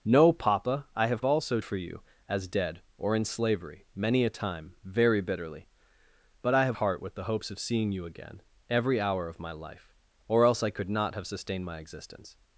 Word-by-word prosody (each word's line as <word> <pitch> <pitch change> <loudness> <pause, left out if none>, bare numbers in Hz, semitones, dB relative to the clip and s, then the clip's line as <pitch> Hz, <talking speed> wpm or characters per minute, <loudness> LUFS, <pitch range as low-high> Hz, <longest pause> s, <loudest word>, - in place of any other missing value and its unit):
No, 150 +9 +9
papa! 125 - 0
I 110 - +3
have 120 -1 -1
also 135 -4 +2
for 100 - -5
you, 90 -3 -8 0.3
as 100 -2 -2
dead, - - -2 0.2
or 105 +2 -1
in 110 0 +1
slavery, 105 -9 -2
many 115 +5 +2
a 115 - +2
time, 90 -6 -7
very 110 +2 +4
bitterly; 85 -5 -6 0.7
but 125 +1 +1
I 135 0 +7
have 125 -4 -1
heart 105 -5 -1
with 95 - -10
the - - -7
hopes 110 -1 -3
of 100 - -10
seeing 110 -3 0
you 90 -3 -5
again, 85 - -15 0.3
every 120 0 +2
hour 95 -4 -1
of 85 - -12
my 85 0 -8
life, 80 0 -15 0.3
or 115 +2 +5
else 120 -1 +5
I 105 - 0
could 100 -2 -6
not 105 0 0
have 105 -4 -7
sustained 95 -2 -6
my 85 -2 -8
existence. 80 +1 -15
105 Hz, 200 wpm, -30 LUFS, 95-115 Hz, 0.7 s, No